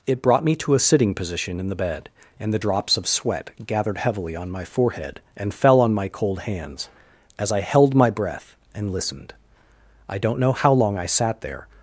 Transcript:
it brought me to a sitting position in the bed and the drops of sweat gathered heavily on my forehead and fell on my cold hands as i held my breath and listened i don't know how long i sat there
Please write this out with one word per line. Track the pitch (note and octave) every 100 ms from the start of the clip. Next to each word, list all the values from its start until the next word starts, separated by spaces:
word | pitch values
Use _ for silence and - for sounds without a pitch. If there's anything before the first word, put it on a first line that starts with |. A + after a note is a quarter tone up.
| -
it | B2+
brought | B2+ B2
me | D#3 D#3+
to | -
a | C3+
sitting | - D3+ G#2+
position | F#2 E2+ E2+ - F2+
in | F#2+
the |
bed | F#2+ F#2 D2+ - _ - _
and | G#2+
the | G#2+
drops | G#2 F#2+ - -
of | F#2
sweat | - B2 E2+ - -
gathered | G#2+ G#2+ G#2+ F#2+
heavily | B2 G#2 E2
on | E2 F2+
my | F#2
forehead | F#2 - B2 - C#2+ - _
and | - G2+
fell | - C#3 C3
on | A#2
my | G#2 G2
cold | - G#2 F2+
hands | - F#2 C#2+ C#2 - _ _ _ _ -
as | G#2
i | G#2
held | F#2 C#3+ C#3
my | C3+ A#2+
breath | A2 F#2+ C#2 - _ _
and | F#2+ G2+
listened | F#2 - C#2 - - _ _ _ _ _ _ -
i | G2
don't | A2 B2
know | B2+
how | B2+ C#3+
long | C3+ G#2+ G2
i |
sat | F2+ - A2+ -
there | C2+ C2 - -